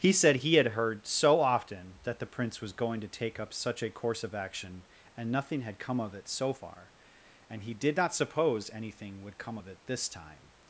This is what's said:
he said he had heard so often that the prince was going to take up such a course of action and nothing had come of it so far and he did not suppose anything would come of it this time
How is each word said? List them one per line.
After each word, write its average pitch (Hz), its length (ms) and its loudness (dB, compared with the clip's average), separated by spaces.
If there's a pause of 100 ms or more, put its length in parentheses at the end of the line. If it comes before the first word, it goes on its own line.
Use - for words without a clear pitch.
he 185 120 8
said 151 240 6
he 143 180 2
had 139 140 8
heard 110 380 -2
so 156 360 6
often 101 640 0
that 117 160 -4
the 117 60 -4
prince - 360 -4
was 104 100 -8
going 113 300 -2
to 107 40 -8
take 113 320 -6
up 107 140 -8
such - 300 -4
a 113 80 -2
course 117 340 -4
of 101 100 -8
action 92 500 -8 (300)
and 117 160 -6
nothing 139 300 -2
had 110 180 -8
come 123 220 -4
of 104 140 -6
it 98 120 -14
so 131 280 -2
far 87 400 -12 (580)
and 107 140 -10
he 113 100 -8
did 143 220 0
not 180 180 2
suppose 139 580 0
anything 104 500 -12
would 101 160 -14
come 113 200 -10
of 95 120 -12
it 95 180 -16
this 127 240 -4
time 78 420 -16 (180)